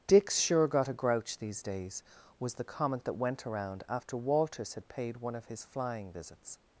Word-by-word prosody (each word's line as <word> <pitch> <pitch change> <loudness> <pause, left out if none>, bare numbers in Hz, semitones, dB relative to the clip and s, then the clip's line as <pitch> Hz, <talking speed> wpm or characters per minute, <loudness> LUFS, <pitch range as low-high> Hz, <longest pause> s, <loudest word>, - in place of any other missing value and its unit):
"Dick's 200 +1 +9
sure 160 -2 +7
got 140 -2 +3
a 135 - -2
grouch 120 -3 +1
these 105 -2 -6
days," 95 -2 -6 0.4
was 125 -1 -4
the 125 - -5
comment 130 -2 -2
that - - -1
went 125 +3 -2
around 100 -4 -5
after 125 +2 -4
Walters 140 -3 +1
had - - -12
paid 120 -2 -6
one 120 0 -5
of 115 - -9
his 110 -2 -9
flying 115 -5 -5
visits. 85 -2 -12
120 Hz, 195 wpm, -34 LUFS, 105-135 Hz, 0.4 s, Dick's